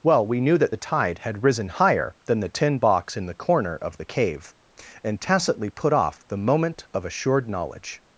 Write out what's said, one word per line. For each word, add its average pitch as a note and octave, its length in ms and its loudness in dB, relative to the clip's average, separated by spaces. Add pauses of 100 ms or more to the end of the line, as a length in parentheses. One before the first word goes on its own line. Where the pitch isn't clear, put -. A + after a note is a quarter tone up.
Well D3 220 6
we A#2+ 160 0
knew D3+ 160 4
that C#3+ 160 2
the G#2+ 60 -2
tide G2+ 420 -2
had G#2+ 240 -6
risen A#2 240 2
higher G2 480 2 (120)
than A#2 120 2
the F#2+ 100 -2
tin D3 300 0
box G2+ 380 2
in F#2+ 100 -6
the F2 80 -8
corner A2 400 0
of E2+ 220 -8
the - 80 -10
cave, E2 500 -4 (480)
and G#2 180 -4
tacitly F3 500 0
put D3+ 220 -2
off F#2+ 360 -2
the G2+ 80 -6
moment D#3 560 -2
of F2+ 120 -4
assured C3 440 -2
knowledge. F2 520 -8 (160)